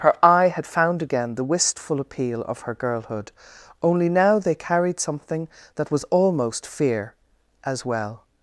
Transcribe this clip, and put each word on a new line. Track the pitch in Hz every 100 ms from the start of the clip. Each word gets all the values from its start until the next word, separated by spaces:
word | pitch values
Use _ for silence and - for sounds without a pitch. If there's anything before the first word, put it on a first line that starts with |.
Her | 156 -
eye | 170 175 185
had | 165
found | - - 165 175
again | 151 127 120
the | 117
wistful | 131 175 - - - 143
appeal | 135 - 123 117
of | - 123
her | -
girlhood, | 113 123 117 110 110 104 _ - - - -
only | 170 175 170
now | 175 196 214
they | 185
carried | 151 - 175 180 175
something | - 151 - 160 165 - -
that | - 147
was | 147
almost | - 180 190 165 117 -
fear, | - - 143 110 107 _ _ _ _ _
as | 139 131
well. | 127 113 104 110 _ _